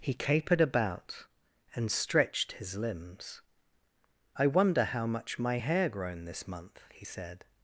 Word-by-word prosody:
He 135 Hz, -, -3 dB
capered 155 Hz, +6 st, +2 dB
about 120 Hz, -, 0 dB, 0.5 s
and 115 Hz, -2 st, -2 dB
stretched -, -, +2 dB
his 95 Hz, +1 st, -8 dB
limbs." 95 Hz, -5 st, -7 dB, 1.0 s
I 140 Hz, -, +4 dB
wonder 185 Hz, +5 st, +4 dB
how 120 Hz, -3 st, -3 dB
much 115 Hz, 0 st, -4 dB
my 120 Hz, 0 st, -1 dB
hair 165 Hz, +10 st, +1 dB
grown 90 Hz, -5 st, -7 dB
this 85 Hz, -, -9 dB
month," 90 Hz, -1 st, -12 dB
he -, -, -18 dB
said. 90 Hz, 0 st, -11 dB
115 Hz, 140 wpm, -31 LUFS, 90-140 Hz, 1.0 s, I